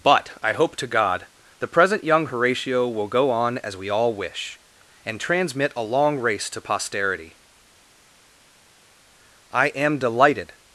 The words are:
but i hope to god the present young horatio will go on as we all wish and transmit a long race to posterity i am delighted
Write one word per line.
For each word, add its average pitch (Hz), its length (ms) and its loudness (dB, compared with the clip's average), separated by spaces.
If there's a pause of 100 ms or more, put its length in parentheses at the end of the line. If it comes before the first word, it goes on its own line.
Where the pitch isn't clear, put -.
but - 280 4 (100)
i 110 120 0
hope 135 240 0
to 135 100 -6
god 107 400 0 (320)
the 123 80 -6
present 170 360 2
young 156 240 2
horatio 123 600 0
will 110 200 -4
go 123 220 2
on 120 300 0
as 101 180 -10
we 95 120 -10
all 113 240 2
wish - 460 -10 (460)
and 110 140 -8
transmit 147 560 -2
a 120 80 -4
long 143 340 2
race 117 340 -2
to 110 100 -12
posterity 95 760 -4 (2250)
i 131 160 2
am 147 300 0
delighted 120 580 2 (180)